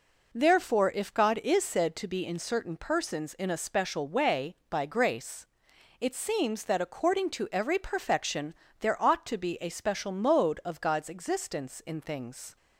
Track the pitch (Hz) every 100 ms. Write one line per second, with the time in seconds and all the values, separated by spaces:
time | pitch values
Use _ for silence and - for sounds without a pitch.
0 | _ _ _ 233 302 359 - 220 190 196
1 | 202 - 214 220 - 392 - 196 165 -
2 | 190 185 160 170 - 233 - 160 - 330
3 | - 156 156 - 190 170 - 202 185 170
4 | 143 202 294 151 143 - _ 160 143 214
5 | 240 117 - - - _ _ _ - _
6 | 254 - - 440 247 214 - 185 175 -
7 | 330 381 381 - 208 180 226 381 - 381
8 | - 160 - 160 147 - _ _ 220 -
9 | 196 - - 208 175 165 175 - 214 196
10 | 202 185 240 320 175 156 175 160 165 156
11 | - 180 - 381 - 160 131 - - 160
12 | - 147 120 127 - _ _